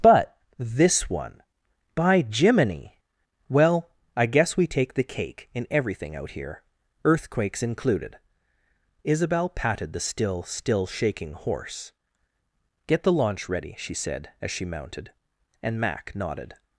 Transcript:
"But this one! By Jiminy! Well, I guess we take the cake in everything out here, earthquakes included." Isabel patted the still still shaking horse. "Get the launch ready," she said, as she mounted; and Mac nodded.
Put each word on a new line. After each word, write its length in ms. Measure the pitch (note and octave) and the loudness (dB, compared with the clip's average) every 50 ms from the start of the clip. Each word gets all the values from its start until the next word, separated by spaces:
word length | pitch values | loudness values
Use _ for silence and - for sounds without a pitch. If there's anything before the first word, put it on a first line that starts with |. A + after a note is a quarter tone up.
"But 340 | - A3+ A3 B2 - - _ _ _ _ _ | 10 10 8 8 4 0 _ _ _ _ _
this 540 | - B2 A2+ A2+ C3 E3 F#3 - - - - | -8 -8 -4 4 4 6 6 6 2 0 -2
one! 320 | F#2 D#2 B1+ A1 - _ _ _ _ _ _ _ _ _ _ _ _ | -4 -6 -6 -8 -14 _ _ _ _ _ _ _ _ _ _ _ _
By 320 | - E3 F3+ F#3+ F#3 C#3 | 0 2 4 4 4 2
Jiminy! 720 | G#2+ G#2+ A2+ D#3 G#3+ B3+ G#3+ C#3 G2+ E2+ C#2+ A#1+ - _ _ _ _ _ _ _ _ _ _ _ _ | 0 0 4 4 6 6 6 2 2 0 -8 -12 -18 _ _ _ _ _ _ _ _ _ _ _ _
Well, 400 | C3 D3 D#3 E3 F3 E3+ E3+ _ _ _ _ _ _ | 4 6 6 6 4 2 -2 _ _ _ _ _ _
I 80 | A#2+ A#2+ | 0 0
guess 300 | A#2 A#2+ C#3+ E3 - - | 4 4 4 4 4 2
we 100 | G3 F3+ | 0 0
take 280 | - - C#3 B2+ - - | 2 2 0 -2 0 0
the 100 | - B2+ | -2 -2
cake 460 | - - - F2+ C2 - - - _ _ | -2 -4 -6 -6 -6 -8 -16 -20 _ _
in 120 | A#2+ A#2+ - | -8 -6 0
everything 460 | - D3+ C3 A2+ F2+ - - D2 D#2+ | 0 0 0 0 -4 -6 -8 -10 -8
out 160 | C#2 C#2+ C#2+ | -10 -10 -10
here, 300 | - D2+ C#2 C2+ - - _ _ _ _ _ _ _ _ _ | -10 -10 -10 -10 -12 -14 _ _ _ _ _ _ _ _ _
earthquakes 580 | D3+ E3 D#3 - - - B2+ G#2 G2 - - | 2 2 2 0 -6 -4 -2 -2 -2 -2 -4
included." 560 | B2 A#2 A2+ - - C3+ G#2 D#2+ B1 G#1+ - - _ _ _ _ _ _ _ _ _ _ _ _ _ _ _ _ _ | -4 -4 -4 -2 0 0 0 0 -2 -8 -16 -20 _ _ _ _ _ _ _ _ _ _ _ _ _ _ _ _ _
Isabel 460 | - D3+ D#3 E3+ D#3+ F3 E3+ F3 F3+ | -2 0 0 0 0 0 -2 -2 -2
patted 420 | _ - - A#2 G#2 - F2+ D#2 | _ -4 -2 -2 -2 -4 -6 -8
the 80 | - G#2 | -6 -6
still 420 | - - - - A2 G2 F#2 F2 | -6 -6 -2 -2 -2 -2 -2 -6
still 440 | F2 - - - _ - A2+ G2 F#2 | -8 -10 -12 -6 _ 0 0 0 0
shaking 480 | - - - A#2+ G#2+ F#2+ - E2+ D#2 D2+ | -4 -4 -2 -2 -2 -2 -4 -10 -12 -12
horse. 580 | - - B2 F#2+ B1 A#1 - - - - - _ _ _ _ _ _ _ _ _ _ _ _ _ _ _ _ _ _ _ | -10 -6 -6 -6 -6 -8 -12 -14 -16 -16 -18 _ _ _ _ _ _ _ _ _ _ _ _ _ _ _ _ _ _ _
"Get 180 | - D#3 D#3 - | -2 -2 2 2
the 80 | G3 | 2
launch 380 | F3+ D#3+ B2 G#2+ G2+ F#2 - - | 2 4 2 0 -2 -4 -6 -6
ready," 240 | F#2 E2 C#2+ D#2 - | -6 -6 -6 -10 -14
she 180 | - - - E2 | -14 -12 -10 -8
said, 360 | - - D#2+ C#2 C2 D2 - _ _ | -8 -6 -6 -8 -8 -10 -16 _ _
as 100 | - F2 | -8 -8
she 140 | - - F#2+ | -6 -6 -8
mounted; 480 | F2+ E2+ D2+ C#2 - - - - - _ _ _ _ _ _ _ _ _ _ | -8 -8 -10 -10 -10 -12 -14 -14 -16 _ _ _ _ _ _ _ _ _ _
and 160 | - A#2 A2+ A2+ | -6 -6 -4 -2
Mac 380 | A2+ G2+ D2+ - - - - | -4 -4 -4 -8 -12 -12 -8
nodded. 380 | G2+ F#2+ E2 C#2+ - B1 - - _ _ _ _ | -6 -6 -6 -6 -8 -12 -14 -18 _ _ _ _